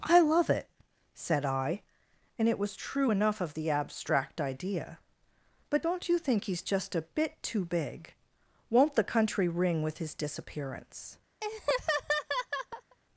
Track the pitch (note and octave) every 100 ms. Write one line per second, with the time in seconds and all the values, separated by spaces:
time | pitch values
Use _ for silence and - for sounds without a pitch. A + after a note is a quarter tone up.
0 | - F4 D4+ E4 D4 G#2+ - _ _ _
1 | _ - - D3+ C#3 C3+ C3+ G3 _ _
2 | _ _ _ - A3+ - G3+ - - C#4
3 | C#4 G3 G#3+ G#3 D#3+ D#3+ D#3 D3 D3 -
4 | - D3 C3+ - C#3 C3 F#3 F#3 - E3
5 | _ _ _ _ _ _ _ D4 E4 F4+
6 | - E4+ - A3 - F3 - F#3+ - F3
7 | - - D#4 _ - A3 F3 E3+ C3+ C#3+
8 | D#3+ _ _ _ _ _ _ A#3 D4+ -
9 | - A#3 A3 - F3+ E3+ F3+ E3 D#3 -
10 | D#3+ - D3 - - D3+ C#3 B2 - -
11 | - - _ _ G#4+ A4 - C5 - D5
12 | - D5+ - C#5 - C#5 - - _ _
13 | _